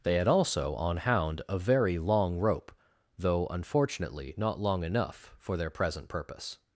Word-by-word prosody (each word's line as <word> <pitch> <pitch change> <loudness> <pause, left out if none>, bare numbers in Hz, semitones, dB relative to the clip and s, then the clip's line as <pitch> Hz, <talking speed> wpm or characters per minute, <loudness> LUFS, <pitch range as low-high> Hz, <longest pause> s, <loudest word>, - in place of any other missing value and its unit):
They 85 - +3
had 90 +1 +2
also - - +4
on 85 +1 -1
hound 85 -7 +1
a 95 0 -2
very 95 -4 +3
long 90 -1 +2
rope, - - 0 0.5
though, 90 -1 +1
unfortunately, 90 - -2
not 110 0 -1
long 100 -4 0
enough 80 - -3
for 95 - -4
their 85 -2 -3
present 80 - -3
purpose. - - -8
90 Hz, 160 wpm, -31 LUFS, 85-105 Hz, 0.5 s, also